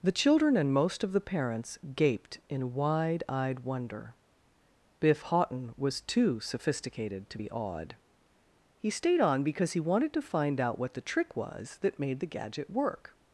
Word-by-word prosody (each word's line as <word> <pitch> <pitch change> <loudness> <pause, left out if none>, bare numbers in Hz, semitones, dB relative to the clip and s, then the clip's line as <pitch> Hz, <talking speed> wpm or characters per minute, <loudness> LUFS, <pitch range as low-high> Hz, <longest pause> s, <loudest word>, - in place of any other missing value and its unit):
The 190 - +5
children 295 - +6
and 140 -4 +3
most 165 +11 +2
of 215 - 0
the 200 0 +3
parents 125 - -3 0.2
gaped 135 -6 +1
in 130 -3 -4
wide 160 +4 +1
eyed 130 -1 -1
wonder. 125 -4 -7 0.8
Biff 155 -1 +5
Hawton 125 -9 0
was 140 0 -1
too 230 - +2
sophisticated 110 -5 -4
to - - -11
be 105 -2 -8
awed. 90 -10 -6 0.8
He 215 - -2
stayed 345 +9 +3
on 135 - +5
because 155 +3 0
he 175 - +1
wanted 200 - +2
to 310 - 0
find 145 - 0
out 120 -2 0
what 125 0 -3
the 130 - -7
trick 330 - -1
was - - -8
that 195 -5 -1
made 135 -2 -3
the - - -2
gadget 150 -3 -8
work. 275 +8 -2
140 Hz, 170 wpm, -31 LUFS, 125-185 Hz, 0.8 s, children